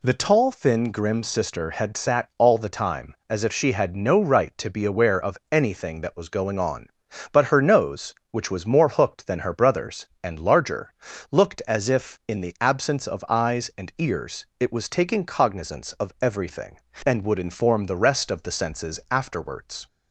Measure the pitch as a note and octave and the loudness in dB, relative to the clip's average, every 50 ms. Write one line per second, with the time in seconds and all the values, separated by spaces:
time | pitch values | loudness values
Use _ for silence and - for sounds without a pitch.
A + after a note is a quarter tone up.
0 | - B2 B2 - - - G3+ A3 B3 C4 - _ - C#3 A#2 A2+ A#2+ A#2 G2+ G#2+ | 2 0 0 0 2 4 4 4 4 2 -2 _ 2 2 2 2 0 -2 -2 -2
1 | G#2 G#2+ A2 A2+ A2 - - A2+ G2+ - - F2 D#2+ D#2+ - - A2+ G#2 G#2 - | -2 0 0 -2 -4 -2 -2 -2 -2 -2 -4 -6 -6 -6 -4 -4 -6 -4 -4 -4
2 | - C#3+ A#2+ A#2+ - _ _ - A#2 B2 A#2 A2+ A2 G2+ - - A2 F#2 D#2 C2 | -2 0 0 -2 -2 _ _ 6 6 6 6 4 0 -6 -4 -4 -2 -2 -2 -6
3 | B1 C#2+ - _ _ _ A2 G#2 A2 G#2+ - - - C3+ A2 G2 G2+ F2+ F2 G2 | -10 -16 -20 _ _ _ -4 -2 -2 -2 -2 0 0 0 2 0 -2 -2 -2 -2
4 | G2+ A#2+ E3 G#3 G#3 D3 C3 A2 E2+ D2+ _ - - A2+ F#2 G#2+ G#2 G#2 G2 G#2 | 2 4 4 4 4 4 4 2 2 0 _ -8 -8 -6 -4 -2 -2 0 2 4
5 | A#2 A2 G2 F#2 - G2+ F#2 - _ _ D3+ D#3 C#3 G#2+ F#2 - - E2+ D#2+ D#2+ | 4 4 4 2 -2 -4 -6 -8 _ _ 2 2 2 2 -2 -6 -8 -8 -6 -6
6 | D#2+ - _ F2 E2 D#2+ - G2+ F#2+ G2 G2 F#2+ F2+ D#2+ C#2+ A#1 - _ _ _ | -8 -8 _ -10 -14 -6 -4 -4 -2 -2 -2 -2 -2 -2 -4 -6 -12 _ _ _
7 | _ _ - - - - - C#3+ C#3 - D#3 C#3 C3+ E3 A3 E3 F2+ C#2+ C#2+ - | _ _ -18 -18 -18 2 2 2 4 6 4 4 6 6 6 6 4 2 -6 -10
8 | - - - _ _ _ - A2 - - F#2+ F2+ E2+ G#2+ B2+ D3 D#3+ C#3 - - | -12 -16 -16 _ _ _ -6 -6 -4 -2 -4 -4 -2 4 4 6 6 6 4 2
9 | C#3+ - _ - - - F#2 E2+ - F#2+ E2+ - A#2 C3+ A#2+ E2 A#1+ G#1+ - - | 2 2 _ -12 -8 -6 -6 -4 -4 -6 0 4 4 4 4 2 -6 -8 -12 -16
10 | - _ _ _ - F2+ E2 D2+ E2 F#2+ C3+ F3 C#3+ - D#2+ - - - _ _ | -18 _ _ _ -10 -8 -8 -4 2 4 4 4 4 0 -6 -8 -8 -14 _ _
11 | - - - - - _ - D#3 G3+ - - - - - A2 G#2+ F#2+ A#2 C3 B2+ | -20 -20 -18 -18 -12 _ 4 4 4 4 2 -12 -4 -2 -2 0 2 2 0 0
12 | - - - _ _ - A2 G2 F2+ F2 - _ A#2 B2+ C#3 C3+ - - D3 C3+ | 0 -4 -20 _ _ -6 -4 -4 -4 -8 -4 _ 0 0 0 0 -2 -2 -4 -2
13 | - - - G2+ - - A#2 A#2 A#2 A#2+ B2 A#2+ A#2 - _ - F#2 F2 _ - | -4 -6 -8 -8 -4 -2 0 0 2 0 -2 -2 -6 -8 _ -12 -12 -12 _ -4
14 | E3 C#3+ F#2+ D2 A1+ - - - - _ _ _ B2 - - A#2 - - - - | -2 -2 -2 -4 -4 -8 -12 -16 -16 _ _ _ -2 -2 -2 -6 -6 -4 -2 -2
15 | F3+ F3 A#3 G#3+ F3 - - - C#3 A2 F#2+ F#2+ D#2+ - D#2 C2 A1+ - - _ | 0 0 0 -4 -4 -4 2 2 2 2 2 -6 -10 -10 -10 -12 -12 -14 -6 _
16 | G#2 F#2+ - _ C3 B2 G2+ G2+ F#2 E2 - - G1+ G1+ - _ _ _ _ - | -6 -6 -4 _ -2 -2 0 -2 -6 -6 -8 -12 -12 -12 -16 _ _ _ _ -2
17 | - C3+ B2 A2 F#2+ G#2+ G#2 F#2 F2+ F2 - - A#2 A#2+ A#2 G#2+ G2+ F#2 F#2+ F2+ | 0 0 0 0 0 0 0 0 -2 -6 -4 0 2 2 2 2 0 -4 -2 2
18 | G#2+ C3 C#3 - - - F#2+ E2 - F2 - - F#2+ D#2+ D2+ - E2+ D#2+ D#2+ - | 2 2 2 2 -4 -4 -6 -6 -6 -8 -6 -4 -4 -6 -6 -8 -8 -8 -8 -10
19 | _ _ B2+ C3 C3 - - E2+ D2+ C#2+ C2+ - _ _ - - - _ _ _ | _ _ -2 -2 -2 -4 -8 -8 -6 -6 -10 -12 _ _ -16 -16 -16 _ _ _
20 | _ _ | _ _